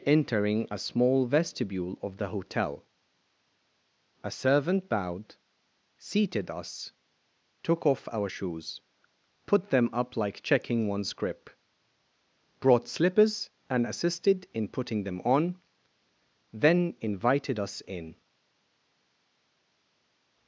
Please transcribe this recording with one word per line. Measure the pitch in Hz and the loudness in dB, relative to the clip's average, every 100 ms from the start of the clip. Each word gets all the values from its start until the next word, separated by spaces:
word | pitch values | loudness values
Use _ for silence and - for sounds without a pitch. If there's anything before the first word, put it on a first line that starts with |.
Entering | - 156 143 110 104 107 110 | 4 4 4 0 2 0 -2
a | 104 | -8
small | - 117 123 135 | -4 2 4 4
vestibule | 123 147 170 - 104 92 90 - | 2 2 0 -4 -4 -2 -4 -6
of | 101 92 | -8 -6
the | 98 | -6
hotel | 95 - 120 90 73 _ _ _ _ _ _ _ _ _ _ _ _ _ _ | -6 -4 -2 -2 -4 _ _ _ _ _ _ _ _ _ _ _ _ _ _
a | 101 | -10
servant | - 131 143 143 190 185 | -2 2 2 2 -2 0
bowed, | 107 90 90 107 - _ _ _ _ _ _ | -2 -2 -8 -12 -20 _ _ _ _ _ _
seated | - 208 208 110 87 | -4 0 0 -2 -4
us, | 82 - - - _ _ _ _ _ _ _ | -8 -10 -14 -16 _ _ _ _ _ _ _
took | - 170 | -2 2
off | 151 131 - | 2 0 -2
our | 113 101 | -4 -4
shoes, | - 92 82 - - _ _ _ _ _ _ | -4 -6 -6 -10 -16 _ _ _ _ _ _
put | - 196 185 | 0 0 2
them | 131 117 | 2 2
up | 117 123 | 0 -4
like | 120 104 - | -2 -4 -4
checking | - 135 - 117 107 | 0 0 2 -2 0
one's | 101 101 | -2 -4
grip, | - 98 - - _ _ _ _ _ _ _ _ _ _ _ | -4 -6 -6 -14 _ _ _ _ _ _ _ _ _ _ _
brought | 131 120 - | 4 4 4
slippers | - 175 180 214 214 - _ _ | 0 2 6 4 2 -12 _ _
and | 127 | -2
assisted | 120 - 170 - 202 190 - | -2 -2 -4 0 2 0 -2
in | 113 107 | -6 -4
putting | - 123 107 | -4 -4 -4
them | 95 90 | -4 -4
on, | 120 135 170 180 _ _ _ _ _ _ _ _ _ | 2 2 2 -4 _ _ _ _ _ _ _ _ _
then | 107 147 175 175 - | 2 4 4 0 -2
invited | 110 98 120 143 - 107 | -4 0 2 2 0 -4
us | 101 - - | -4 -8 -10
in. | 92 80 80 _ _ _ _ _ _ _ _ _ _ _ _ _ _ _ _ _ _ _ _ _ _ | -10 -10 -16 _ _ _ _ _ _ _ _ _ _ _ _ _ _ _ _ _ _ _ _ _ _